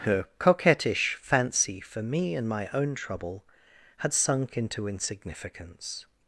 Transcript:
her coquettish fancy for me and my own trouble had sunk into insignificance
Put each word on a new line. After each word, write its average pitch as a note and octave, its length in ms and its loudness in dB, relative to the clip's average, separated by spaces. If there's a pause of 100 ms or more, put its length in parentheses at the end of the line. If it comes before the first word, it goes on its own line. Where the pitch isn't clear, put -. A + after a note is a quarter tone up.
her F#2+ 220 2 (120)
coquettish - 800 4
fancy B2 640 2
for - 200 -8
me E3 320 -2
and A#2+ 140 -2
my G#2 240 -2
own C#3+ 220 0
trouble F#2 500 -6 (520)
had D3+ 160 -2
sunk C3+ 440 2
into A2 300 -2
insignificance F#2 1160 -8 (220)